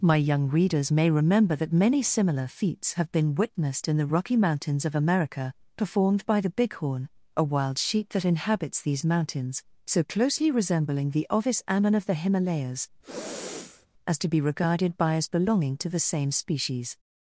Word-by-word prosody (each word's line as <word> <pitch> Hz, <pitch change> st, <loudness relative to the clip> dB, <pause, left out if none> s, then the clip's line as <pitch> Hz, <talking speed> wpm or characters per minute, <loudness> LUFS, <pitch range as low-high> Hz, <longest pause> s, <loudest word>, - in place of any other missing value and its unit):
My 160 Hz, -3 st, +6 dB
young 145 Hz, -2 st, +2 dB
readers 155 Hz, -2 st, +2 dB
may 160 Hz, +2 st, +4 dB
remember 165 Hz, +4 st, +4 dB
that 160 Hz, +3 st, -4 dB
many 215 Hz, +12 st, +4 dB
similar 175 Hz, -, +1 dB
feats 170 Hz, +6 st, -3 dB
have 170 Hz, -1 st, -3 dB
been 155 Hz, -3 st, +1 dB
witnessed 165 Hz, -, -2 dB
in 155 Hz, -1 st, +1 dB
the 150 Hz, -1 st, 0 dB
Rocky 175 Hz, +11 st, 0 dB
Mountains 150 Hz, -8 st, +1 dB
of 160 Hz, -2 st, -3 dB
America, 150 Hz, -5 st, 0 dB, 0.2 s
performed 200 Hz, -1 st, +1 dB
by 215 Hz, -2 st, +2 dB
the 190 Hz, -, -1 dB
"bighorn" 155 Hz, -, -3 dB, 0.3 s
a 160 Hz, -, +4 dB
wild 140 Hz, -3 st, -1 dB
sheep 215 Hz, +4 st, 0 dB
that 195 Hz, -3 st, -2 dB
inhabits 175 Hz, -1 st, 0 dB
these 145 Hz, 0 st, -2 dB
mountains, 155 Hz, -5 st, -2 dB, 0.2 s
so 175 Hz, -4 st, +2 dB
closely 265 Hz, -, +1 dB
resembling 160 Hz, -, 0 dB
the 155 Hz, +1 st, -1 dB
Ovis 220 Hz, +2 st, +1 dB
ammon 200 Hz, +2 st, +3 dB
of 210 Hz, -3 st, 0 dB
the 195 Hz, -, +1 dB
Himalayas, 160 Hz, -8 st, -1 dB, 1.2 s
as 170 Hz, -, +1 dB
to 180 Hz, -, -1 dB
be 160 Hz, -1 st, +2 dB
regarded 170 Hz, +4 st, 0 dB
by 160 Hz, -2 st, +2 dB
as 160 Hz, -1 st, 0 dB
belonging 175 Hz, -6 st, +1 dB
to 175 Hz, -, -3 dB
the 170 Hz, 0 st, -2 dB
same 145 Hz, -3 st, 0 dB
species. 130 Hz, -4 st, -2 dB
165 Hz, 170 wpm, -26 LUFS, 145-195 Hz, 1.2 s, My